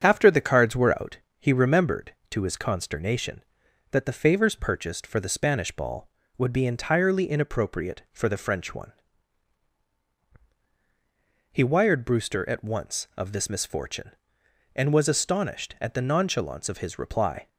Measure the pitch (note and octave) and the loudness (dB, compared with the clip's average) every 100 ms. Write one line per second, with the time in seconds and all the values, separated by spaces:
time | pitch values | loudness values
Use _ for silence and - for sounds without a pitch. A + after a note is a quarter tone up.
0 | F#3+ G#3 G#3 D#3 - B2+ A#2 B2+ B2 - | 4 8 6 6 4 4 4 4 2 2
1 | - - _ _ - B2+ B2+ E3 D#3+ D#2 | -4 -14 _ _ 2 4 6 4 4 -2
2 | - _ _ A2 F#2 - - F#2 - D#2 | -8 _ _ -4 -2 -2 -2 -4 -4 -4
3 | F#2 A#2+ - - _ _ _ _ _ C3+ | -2 -2 -4 -10 _ _ _ _ _ -2
4 | - - D3+ F#3+ A3 - - F2+ E2+ E2+ | -2 0 2 4 0 0 -4 -2 -6 -10
5 | - A2+ F#2+ - D3 C3+ E2 - B1+ A#1+ | -6 -6 -4 -2 0 0 -4 -6 -6 -6
6 | - _ _ - B2 B2+ B2+ A#2+ - E3 | -12 _ _ -4 -2 0 0 -2 0 2
7 | F#3+ F#3+ F#3 D3 D3 - G#2 F2 F2 - | 2 0 0 -2 -2 -2 -2 -2 -6 -10
8 | _ - A2+ G2 - F#2+ - - - _ | _ -4 -2 -2 -2 -4 -6 -12 -14 _
9 | _ _ _ _ _ _ _ _ _ _ | _ _ _ _ _ _ _ _ _ _
10 | _ _ _ - _ _ _ _ _ _ | _ _ _ -20 _ _ _ _ _ _
11 | _ _ _ _ _ - B2+ E3 A3 D3+ | _ _ _ _ _ 0 2 4 4 2
12 | A#2 A#2+ - G2 - A#2+ G#2+ A2 - - | 2 0 0 -4 -4 -6 -4 -6 -4 -8
13 | - - F#2+ G2+ - G2 - - C2+ - | -8 -8 -6 -6 -6 -6 -4 -6 -6 -10
14 | - _ _ _ _ _ _ - C#3 D3+ | -14 _ _ _ _ _ _ -4 2 4
15 | D3+ D3 - F#3 G3+ - - - A2+ C3 | 2 0 0 -2 -2 -6 -14 -8 -6 -4
16 | B2+ D#3+ F#3+ - D2+ C2+ - F#2+ F2 - | -2 0 0 -2 -4 -6 -8 -6 -8 -8
17 | A#1+ - G2 C2 - | -6 -2 -2 -2 -14